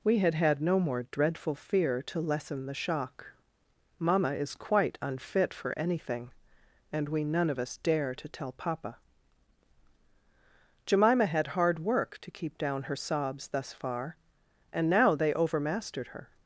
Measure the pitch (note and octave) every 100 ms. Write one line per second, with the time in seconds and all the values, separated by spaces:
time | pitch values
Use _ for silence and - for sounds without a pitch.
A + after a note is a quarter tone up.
0 | G#3+ A3+ F3+ D#3+ D#3+ C#3+ D#3+ F#3+ E3+ B2
1 | B2 - D3+ E3 - C#3+ - G3 D#3 B2
2 | - F3 D#3+ D3+ - C#3 C3+ C#3 - D#3
3 | B2+ - - - _ _ _ _ _ _
4 | E3 F#3+ C#3+ C#3+ C#3+ - - G#3 E3 -
5 | C#3 C3 - F#3+ F#3 - B2+ - E3+ E3+
6 | - A#2+ B2 - _ - _ _ _ D#3
7 | D3 D#3 D3+ E3 E3+ C3 B2 - F3 D#3
8 | C3+ C3 - - C3+ - - D#3+ A2+ -
9 | _ _ _ _ _ _ _ _ _ _
10 | _ _ _ _ _ _ _ _ - G3
11 | G#3+ B3 G3 D#3+ D#3 F3+ F3 D#3+ F3 A#3+
12 | B2 - - - D#3 _ D3 C#3 C3+ C#3
13 | - D3+ C3+ C3+ - C#3 - - C3 B2
14 | C#3 - _ _ _ _ _ E3 E3 F#3+
15 | A#3+ D3+ D#3 - E3 D#3 D3 G3+ - -
16 | A#2+ - - _